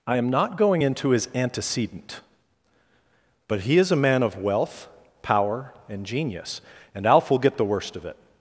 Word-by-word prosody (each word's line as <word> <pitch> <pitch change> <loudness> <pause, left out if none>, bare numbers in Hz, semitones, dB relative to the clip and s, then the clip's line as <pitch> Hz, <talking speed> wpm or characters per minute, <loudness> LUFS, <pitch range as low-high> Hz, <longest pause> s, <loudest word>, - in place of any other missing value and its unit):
I 125 +2 +1
am 120 0 0
not 130 - 0
going 195 -8 +3
into 135 0 0
his 125 -1 +2
antecedent. 125 -1 -4 1.3
But 105 -3 -3
he 140 - +3
is 185 +1 +5
a 180 - +4
man 135 -3 +3
of 105 -5 -1
wealth, 100 +1 -3 0.3
power, 105 +5 -1
and 100 -2 -11
genius, 130 +5 -6 0.3
and 100 +2 -8
Alf 155 +6 +6
will 135 - +4
get 135 +1 +1
the - - +2
worst 100 -2 -4
of - - -12
it." - - -12
125 Hz, 180 wpm, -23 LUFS, 105-140 Hz, 1.3 s, Alf